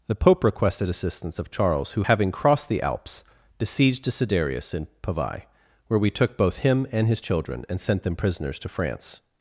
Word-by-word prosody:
The 110 - 0
pope 180 - +6
requested 100 -3 +2
assistance 90 - -5
of - - -7
Charles, 70 - 0
who, 105 - -1
having 105 -2 +4
crossed 145 +8 +3
the - - 0
Alps, - - -3 0.4
besieged 130 +3 +3
Desiderius 100 - -1
in 75 - -5 0.2
Pavai, - - -4 0.4
where 110 -2 +3
we 105 -1 +3
took 120 +4 +1
both 95 -4 +2
him 130 0 +3
and 110 -1 +2
his 115 -1 +2
children, - - -3
and 90 +2 -4
sent 100 -4 0
them 90 -2 -2
prisoners 85 -8 -3
to - - -9
France. - - -5
105 Hz, 185 wpm, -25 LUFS, 90-125 Hz, 0.4 s, pope